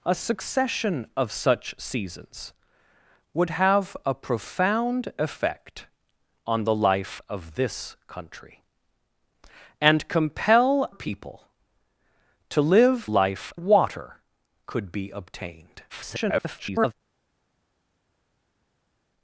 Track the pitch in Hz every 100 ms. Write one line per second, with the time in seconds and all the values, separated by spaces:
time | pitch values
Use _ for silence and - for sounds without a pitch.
0 | 165 180 - 220 - - 262 - 220 156
1 | 110 - 120 - 139 120 - - - 123
2 | 95 82 82 - - _ _ _ _ _
3 | _ _ _ 156 170 156 190 202 185 -
4 | 135 131 - 117 - - 185 220 240 254
5 | 233 - 156 - 90 - - - - _
6 | _ _ _ _ - 113 107 110 101 95
7 | 95 - - 101 82 98 127 - - -
8 | _ - 82 - - - _ _ _ _
9 | _ _ _ _ - - - _ 151 156
10 | - 170 156 - - 226 254 277 - -
11 | - 101 - - _ _ _ _ _ _
12 | _ _ _ _ _ 151 147 190 247 254
13 | 156 107 95 98 - - 180 202 117 -
14 | 65 - _ _ _ _ - 120 98 101
15 | 98 104 98 - 87 80 85 - - -
16 | - - 208 - - - - 98 123 -
17 | _ _ _ _ _ _ _ _ _ _
18 | _ _ _ _ _ _ _ _ _ _
19 | _ _